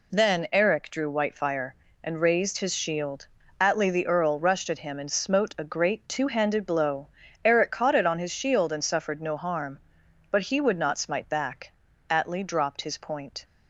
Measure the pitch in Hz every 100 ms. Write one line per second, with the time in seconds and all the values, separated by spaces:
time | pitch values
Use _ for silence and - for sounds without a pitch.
0 | _ 185 220 180 170 190 214 151 - 160
1 | 151 147 147 - 143 139 131 - _ _
2 | - 165 170 170 196 - 185 - - 151
3 | 147 139 - _ _ _ 190 214 196 180
4 | 170 175 156 147 170 190 - 160 156 143
5 | 143 - - 190 208 - 151 160 175 214
6 | - - 277 233 214 214 185 165 147 139
7 | 143 _ - _ 220 233 - - 247 294
8 | 175 165 175 - 269 247 165 151 147 165
9 | - 151 156 151 175 170 143 143 _ _
10 | _ _ _ 202 185 269 285 180 147 -
11 | - 143 - 151 135 - - _ _ _
12 | _ 160 - 180 190 165 143 - 156 -
13 | - 151 139 - - _